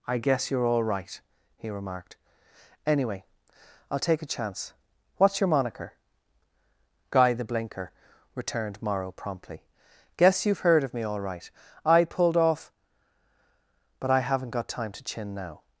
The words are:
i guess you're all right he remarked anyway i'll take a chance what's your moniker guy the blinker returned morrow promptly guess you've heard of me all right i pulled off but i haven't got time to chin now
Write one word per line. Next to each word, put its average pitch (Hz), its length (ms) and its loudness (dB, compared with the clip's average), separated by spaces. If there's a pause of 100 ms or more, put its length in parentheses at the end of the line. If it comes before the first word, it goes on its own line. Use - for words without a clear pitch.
i 123 100 -2
guess 127 320 0
you're 127 160 0
all 120 180 4
right 101 380 -4 (360)
he 113 120 -8
remarked 98 480 -8 (720)
anyway 131 360 0 (680)
i'll 143 80 -2
take 160 240 0
a 143 100 -8
chance - 400 -6 (440)
what's 196 220 4
your 196 80 2
moniker 131 460 0 (1200)
guy 127 240 4
the 117 100 -4
blinker 110 460 -6 (420)
returned 110 480 -6
morrow 98 300 -2
promptly 92 520 -10 (540)
guess 190 280 4
you've 202 200 0
heard 160 180 6
of 135 120 -6
me 117 80 -2
all 104 180 -2
right 92 300 -6 (340)
i 165 200 6
pulled 170 320 2
off 165 340 0 (1300)
but 131 100 -2
i 131 120 4
haven't 127 280 -2
got 120 180 -4
time 110 260 -6
to - 100 -16
chin 101 320 -8
now 90 260 -8 (200)